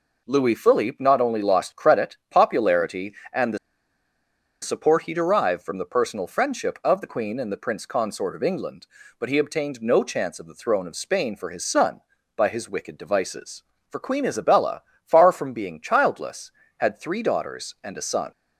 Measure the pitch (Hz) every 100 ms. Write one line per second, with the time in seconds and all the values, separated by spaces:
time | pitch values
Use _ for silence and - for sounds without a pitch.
0 | _ _ - 139 127 110 226 254 110 -
1 | 135 135 120 113 101 92 - - - 120
2 | 117 - _ 175 214 156 104 87 85 92
3 | 98 - - - 120 127 _ _ _ _
4 | _ _ _ _ _ _ - 117 156 165
5 | - 165 170 202 104 90 - 95 87 123
6 | 117 107 87 - 269 240 95 - 139 190
7 | - 131 107 123 113 98 - 101 - 127
8 | 110 - 95 80 139 175 78 67 - _
9 | - _ 117 143 143 160 147 117 113 -
10 | - 127 92 - 82 78 - 104 87 -
11 | - 196 131 101 87 87 - 302 135 -
12 | _ _ _ - 104 113 104 95 - 76
13 | 80 98 90 - - - _ _ _ 135
14 | - 269 233 120 90 190 76 - _ _
15 | _ 160 180 175 139 113 95 78 - 254
16 | 240 107 69 - - _ _ _ 113 101
17 | 147 208 214 92 76 64 - - - -
18 | - 104 78 _ _